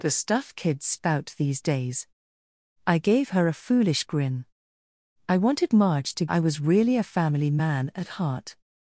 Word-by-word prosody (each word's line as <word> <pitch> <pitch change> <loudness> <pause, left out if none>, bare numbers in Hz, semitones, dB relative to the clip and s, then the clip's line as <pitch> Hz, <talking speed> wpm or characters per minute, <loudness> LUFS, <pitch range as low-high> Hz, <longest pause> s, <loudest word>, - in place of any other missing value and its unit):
The 155 - 0
stuff 215 - -1
kids 150 -5 -3
spout 155 -3 -2
these 140 -2 -2
days! 130 -5 -3 0.8
I 175 -2 +4
gave 225 - +2
her 180 -3 +2
a 165 - 0
foolish 220 - +1
grin. 130 -5 -3 0.8
I 180 - +4
wanted 270 - +1
Marge 185 - +3
to 175 - -1
I 170 - +1
was 160 -2 0
really 215 +11 +3
a 220 - +1
family 150 -5 0
man 150 -2 -1
at 180 -3 -9
heart. 145 -9 -5
165 Hz, 165 wpm, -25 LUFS, 145-200 Hz, 0.8 s, I